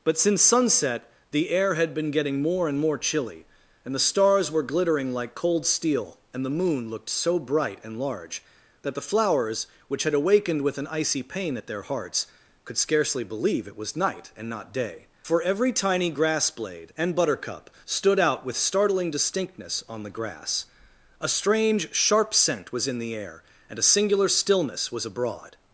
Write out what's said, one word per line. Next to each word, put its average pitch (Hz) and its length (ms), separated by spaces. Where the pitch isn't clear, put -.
But 160 140
since 202 240
sunset 196 720
the 147 180
air 185 260
had 160 180
been 151 180
getting 139 300
more 170 260
and 143 120
more 151 180
chilly, 110 480
and 131 100
the 135 40
stars 196 520
were 156 120
glittering 143 500
like 120 220
cold 170 300
steel 123 520
and 131 120
the 131 40
moon 147 400
looked 110 200
so 175 300
bright 131 440
and 113 160
large, 117 420
that 139 120
the 143 60
flowers, 151 680
which 139 140
had 151 100
awakened 165 480
with 139 160
an 143 100
icy 156 340
pain 165 360
at 107 100
their 104 160
hearts, 98 460
could 113 140
scarcely 147 460
believe 110 420
it 98 100
was 104 200
night 156 400
and 110 120
not 104 240
day, 110 360
for 165 200
every 202 300
tiny 180 360
grass 156 440
blade 90 440
and 170 200
buttercup 139 540
stood 196 360
out 143 260
with 123 100
startling 190 540
distinctness - 760
on 110 160
the 104 60
grass. 98 560
A 160 80
strange, 214 680
sharp 214 380
scent 107 400
was 120 160
in 123 120
the 117 140
air, 92 280
and - 100
a - 120
singular 202 380
stillness 170 600
was 117 140
abroad. 110 520